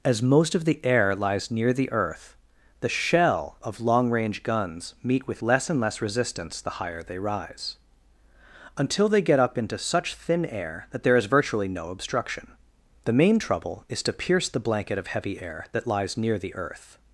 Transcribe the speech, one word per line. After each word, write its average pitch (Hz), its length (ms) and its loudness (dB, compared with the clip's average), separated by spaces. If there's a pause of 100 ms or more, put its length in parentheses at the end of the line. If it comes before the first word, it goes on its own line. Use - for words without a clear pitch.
As 120 200 2
most 147 320 6
of 165 100 0
the 156 180 2
air 110 320 4
lies 101 360 -2
near 117 200 2
the 131 200 0
earth, 90 440 -4 (440)
the 120 100 -2
shell 117 720 2
of 113 180 -10
long 117 300 4
range 113 320 -2
guns 92 640 -4
meet 127 240 0
with 107 160 -6
less 123 280 2
and 143 120 0
less 110 200 -2
resistance 104 600 -4
the - 180 -8
higher 85 240 -8
they 90 160 -8
rise, 101 560 -6 (1000)
until - 320 2
they 208 120 4
get 156 180 4
up 123 180 2
into 110 200 -4
such - 380 -2
thin 170 300 -2
air 90 460 -8
that 131 120 -8
there 123 140 6
is 107 80 4
virtually 110 420 2
no 87 220 -6
obstruction. - 600 -6 (520)
The 117 80 0
main 185 280 6
trouble 90 500 -4
is - 140 -6
to 110 100 0
pierce 180 340 -2
the 127 180 -6
blanket 107 320 -2
of 92 100 -6
heavy 101 340 -6
air 80 320 -10
that 117 140 -2
lies 101 280 0
near 110 240 0
the 95 160 -8
earth. - 420 -10 (160)